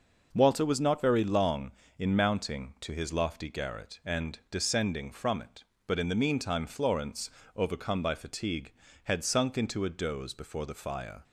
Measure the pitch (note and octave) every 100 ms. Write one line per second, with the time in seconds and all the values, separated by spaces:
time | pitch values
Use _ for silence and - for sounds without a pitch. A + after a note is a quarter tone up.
0 | _ _ _ G#2+ C3+ C3+ D#3 C3 C#3+ D3
1 | C3 A#2+ G2+ G2+ F#2 D2 C2 - - -
2 | F#2 G2 G2+ G2+ - C#2+ B1+ - - D#2
3 | D#2 E2 E2 - D2+ D#2+ C#2 A1 G#1 -
4 | F#2+ E2+ D#2+ - _ F#2 - A#2 G#2+ D#2
5 | C#2 - B2 G2 A#1+ - _ _ - F2+
6 | F2 G2 C#3+ C#3+ - E2+ D#2+ - C#3 E2+
7 | C#2+ - - - - - F2+ F2 - F#2+
8 | E2 D#2 - - G#2+ D#2+ D2 _ - -
9 | - F#2 - B2+ B2+ B2+ A2+ G#2 F#2+ E2
10 | E2 C#2+ C2+ - C#2 D#2+ D2 C#2+ - C#2
11 | A#1+ G1+ -